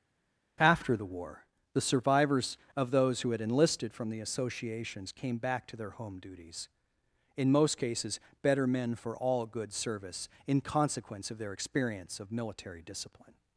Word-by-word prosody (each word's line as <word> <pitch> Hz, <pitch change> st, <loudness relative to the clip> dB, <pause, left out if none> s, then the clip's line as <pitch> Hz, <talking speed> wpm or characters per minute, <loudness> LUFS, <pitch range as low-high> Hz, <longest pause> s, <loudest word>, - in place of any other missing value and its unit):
After 155 Hz, -6 st, +7 dB
the 105 Hz, -, -7 dB
war 90 Hz, -2 st, -11 dB, 0.3 s
the -, -, +2 dB
survivors 140 Hz, -1 st, +4 dB, 0.2 s
of 135 Hz, -3 st, -1 dB
those 130 Hz, -3 st, +4 dB
who 125 Hz, -, 0 dB
had 115 Hz, -1 st, -2 dB
enlisted 120 Hz, 0 st, +3 dB
from 120 Hz, -3 st, -6 dB
the 110 Hz, 0 st, -6 dB
Associations 110 Hz, -3 st, -5 dB
came 120 Hz, +3 st, -5 dB
back 125 Hz, 0 st, -3 dB
to 125 Hz, -, -13 dB
their 110 Hz, -3 st, -8 dB
home 100 Hz, -4 st, -11 dB
duties, 90 Hz, -3 st, -11 dB, 0.7 s
in 135 Hz, -1 st, +4 dB
most 150 Hz, +2 st, +6 dB
cases, 115 Hz, -5 st, -2 dB, 0.2 s
better 135 Hz, -2 st, +4 dB
men 125 Hz, -2 st, 0 dB
for 115 Hz, 0 st, -7 dB
all 125 Hz, -2 st, 0 dB
good 110 Hz, -2 st, -7 dB
service 100 Hz, -2 st, -4 dB, 0.2 s
in 140 Hz, 0 st, +3 dB
consequence 125 Hz, -8 st, -1 dB
of 115 Hz, -, -9 dB
their 105 Hz, -3 st, -7 dB
experience 105 Hz, -, -3 dB
of 105 Hz, 0 st, -13 dB
military 100 Hz, -7 st, -7 dB
discipline. -, -, -11 dB
115 Hz, 160 wpm, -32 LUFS, 105-130 Hz, 0.7 s, After